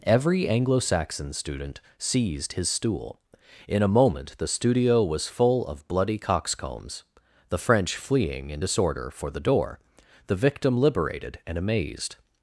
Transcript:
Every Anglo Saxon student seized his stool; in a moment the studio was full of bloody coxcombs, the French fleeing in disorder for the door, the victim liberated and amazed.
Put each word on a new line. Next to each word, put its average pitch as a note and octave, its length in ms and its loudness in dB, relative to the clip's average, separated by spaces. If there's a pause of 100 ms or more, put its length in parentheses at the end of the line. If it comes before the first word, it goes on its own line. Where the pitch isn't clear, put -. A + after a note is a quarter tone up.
Every D3 460 2
Anglo B2+ 300 2
Saxon D#2 540 -2
student C#2 460 -8 (200)
seized F#2 540 -2
his F2+ 140 -2
stool; B1 540 -4 (460)
in G#2 160 2
a G2+ 120 4
moment E2+ 440 4
the D#2+ 80 -2
studio A#2+ 560 2
was D#2 240 -2
full B2 400 2
of D2 200 -10
bloody F#2+ 300 0
coxcombs, C2 880 -4 (460)
the - 100 -2
French G#2 360 2
fleeing C#2+ 540 -2
in D2 140 -6
disorder D2 500 -2
for - 180 -8
the C#2+ 120 -8
door, F2+ 400 0 (480)
the G2 80 2
victim B2+ 440 2
liberated - 680 -2
and E2+ 100 -4
amazed. G2 560 -4 (280)